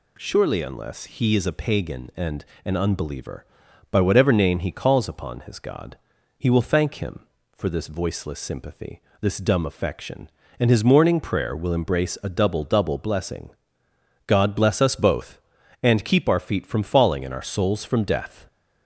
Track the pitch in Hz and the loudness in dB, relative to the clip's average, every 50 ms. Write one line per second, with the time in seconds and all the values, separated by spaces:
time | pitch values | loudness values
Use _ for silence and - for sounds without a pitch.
0 | _ _ _ - - - - 208 202 165 113 87 73 65 67 57 53 58 - - | _ _ _ -14 -10 0 2 2 2 2 2 0 -2 -4 -8 -10 -10 -10 -12 -12
1 | - - - - 120 110 107 101 87 92 78 - - 113 107 104 87 76 69 62 | -16 -18 -6 -2 0 2 2 2 0 -2 -4 -4 -2 0 0 0 0 -4 -8 -8
2 | 64 62 _ - 90 80 73 71 - _ - - _ - 95 90 98 104 101 85 | -10 -12 _ -6 -4 -4 -4 -6 -10 _ -20 -10 _ -4 -2 0 0 0 0 0
3 | 85 76 71 65 60 - 50 - _ _ _ _ _ _ _ _ _ _ - 98 | -2 -6 -6 -8 -10 -12 -14 -14 _ _ _ _ _ _ _ _ _ _ 2 4
4 | 92 92 101 123 135 139 123 104 98 90 90 87 87 92 - - - 127 139 131 | 4 6 6 6 6 6 4 4 4 2 2 0 -2 -6 -6 -2 0 2 2 2
5 | 107 - 76 - - 64 60 62 - - - - - - 50 50 50 60 - _ | 0 -4 -10 -10 -10 -10 -10 -12 -14 -16 -18 -14 -14 -12 -12 -12 -14 -16 -18 _
6 | _ _ _ _ _ _ _ _ - 123 120 123 120 - - 151 151 147 - - | _ _ _ _ _ _ _ _ 0 2 2 2 2 4 2 2 2 0 -2 -8
7 | - 60 - - _ _ _ _ _ _ _ _ - 95 80 82 - - 76 82 | -10 -10 -10 -14 _ _ _ _ _ _ _ _ -4 -2 -2 -2 -6 -6 -6 -4
8 | 87 85 80 - - 76 73 - - - 76 65 - 78 - _ - - - - | -4 -4 -4 -6 -10 -10 -12 -10 -8 -8 -8 -8 -8 -14 -14 _ -14 -14 -14 -16
9 | _ _ _ _ - 101 - - 95 107 98 87 80 73 - - - 76 71 - | _ _ _ _ -4 -4 -4 -2 0 0 0 0 0 -4 -6 -6 -6 -6 -6 -10
10 | - - - - - - _ _ _ _ _ _ 123 117 127 110 104 120 135 147 | -14 -14 -14 -14 -16 -20 _ _ _ _ _ _ 2 4 4 4 6 6 6 6
11 | 160 170 170 160 - - - 80 64 57 67 78 82 90 85 85 85 92 90 87 | 6 4 2 0 -2 -2 -4 -2 -2 -4 -6 -4 -4 -2 -2 -2 -2 0 0 0
12 | 90 90 - - - 98 85 95 107 101 85 78 76 - 110 104 92 80 71 69 | 0 -2 -6 -8 -8 -6 -2 0 0 0 0 -2 -2 0 0 0 2 0 -4 -4
13 | - 107 104 95 - - - 50 50 - - _ _ _ _ _ _ _ _ _ | -4 -4 -4 -4 -4 -8 -12 -12 -14 -18 -20 _ _ _ _ _ _ _ _ _
14 | _ _ _ _ _ - 107 98 98 104 101 107 107 107 101 - 135 131 - - | _ _ _ _ _ 2 4 4 4 2 2 2 2 2 4 2 0 0 2 2
15 | 95 98 76 60 - - - _ _ _ _ _ _ _ _ _ - 123 113 104 | 2 2 2 2 -6 -12 -20 _ _ _ _ _ _ _ _ _ 2 2 4 2
16 | - - 185 180 - 117 95 - - - 104 92 - _ - 107 101 - - 139 | 2 2 0 2 2 2 0 0 0 -2 -4 -4 -4 _ -4 -4 -2 2 4 4
17 | 123 95 73 69 65 65 64 65 - - - 104 92 92 104 107 - - 127 117 | 4 4 2 -2 -6 -8 -8 -8 -10 -8 -4 -2 0 0 -2 -4 -4 -2 -2 -2
18 | 104 - 80 60 - - - - - _ _ _ _ _ _ _ _ | 0 0 -2 -2 -2 -10 -18 -20 -20 _ _ _ _ _ _ _ _